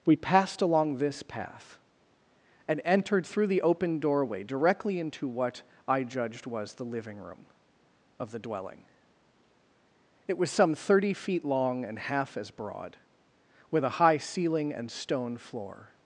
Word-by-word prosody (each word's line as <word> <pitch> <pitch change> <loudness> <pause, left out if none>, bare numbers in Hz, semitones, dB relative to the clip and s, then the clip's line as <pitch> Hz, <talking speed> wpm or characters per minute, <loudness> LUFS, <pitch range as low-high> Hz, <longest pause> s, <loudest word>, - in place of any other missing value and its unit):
We 160 - +8
passed 190 +5 +3
along 155 -6 +3
this 145 +1 -1
path - - -12 0.9
and 155 - 0
entered 190 +1 +3
through 210 0 +1
the 195 -1 +2
open 170 -1 +2
doorway 140 -9 0
directly 175 - +1
into 155 -3 -5
what 125 -1 -3 0.3
I 130 0 +3
judged 120 -2 -6
was 110 -4 -7
the 130 - -9
living 115 -3 -8
room 95 -2 -16 0.7
of - - -8
the - - -8
dwelling. - - -9 1.4
It 190 - -1
was 180 - +1
some 190 -7 +5
thirty 200 +5 +4
feet 180 -2 -3
long 130 -2 0
and 110 0 -9
half 140 +1 -2
as - - -8
broad, - - -11 0.7
with 155 -2 +2
a 130 0 -1
high 165 -2 +7
ceiling 160 -1 -1
and 115 0 -8
stone 120 -1 -4
floor. 100 -4 -12
145 Hz, 150 wpm, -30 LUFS, 125-175 Hz, 1.4 s, We